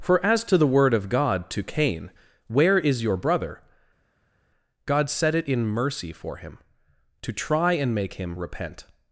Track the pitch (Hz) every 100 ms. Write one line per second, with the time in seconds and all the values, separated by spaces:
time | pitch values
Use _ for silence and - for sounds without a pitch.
0 | - 180 202 220 - 180 147 135 135 113
1 | 98 120 143 95 87 - 98 - 147 82
2 | 85 _ _ _ _ 117 175 196 147 127
3 | 113 92 143 175 80 76 _ _ _ _
4 | _ _ _ _ _ _ _ _ - 143
5 | 147 - 156 160 160 127 110 107 135 -
6 | 82 78 80 73 80 78 _ _ _ _
7 | _ _ - 107 - 156 175 175 131 110
8 | 98 - 90 87 87 - 82 - - _
9 | _